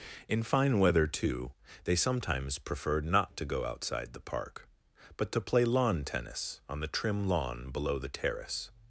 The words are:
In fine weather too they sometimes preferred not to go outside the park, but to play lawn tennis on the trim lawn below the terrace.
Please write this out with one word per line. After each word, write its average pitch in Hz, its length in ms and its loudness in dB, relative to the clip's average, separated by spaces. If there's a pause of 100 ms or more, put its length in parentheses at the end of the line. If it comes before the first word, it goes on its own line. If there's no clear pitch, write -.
(260)
In 113 160 0
fine 135 360 4
weather 85 280 8
too 64 460 -2 (320)
they 90 100 4
sometimes 76 640 0
preferred 76 460 -2
not 92 320 0
to 76 80 -4
go 67 200 -2
outside 58 480 -6
the - 60 -12
park, - 480 -8 (480)
but - 160 -2
to 117 100 0
play 123 220 4
lawn 117 400 4
tennis - 640 -8
on 73 120 -6
the 78 80 -2
trim 104 400 -2
lawn 65 440 0
below 71 280 0
the 65 100 -6
terrace. - 640 -6 (180)